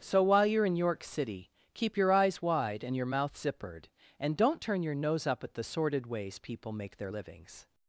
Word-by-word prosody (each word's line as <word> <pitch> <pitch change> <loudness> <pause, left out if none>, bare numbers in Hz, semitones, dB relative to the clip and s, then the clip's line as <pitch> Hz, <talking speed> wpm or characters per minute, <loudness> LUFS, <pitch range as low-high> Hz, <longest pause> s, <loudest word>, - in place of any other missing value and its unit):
So 190 -1 +4
while 200 +2 +7
you're 215 0 +3
in 185 -3 +2
York 175 -1 0
City 105 -11 -6 0.2
keep 220 -2 -3
your 190 -1 +5
eyes 195 -1 +5
wide 140 -11 0
and 130 +1 -3
your 130 -1 -1
mouth 140 +2 -1
zippered, 85 - -6 0.3
and 150 +2 -2
don't 265 +10 +4
turn 200 -5 -1
your 155 -2 -2
nose 150 +2 -1
up 130 -3 0
at - - -11
the 115 - -4
sordid 145 -4 -1
ways 100 -5 -7
people 115 +1 -10
make 100 -2 -9
their 100 -2 -7
livings." 100 -2 -12
145 Hz, 215 wpm, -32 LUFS, 115-190 Hz, 0.3 s, while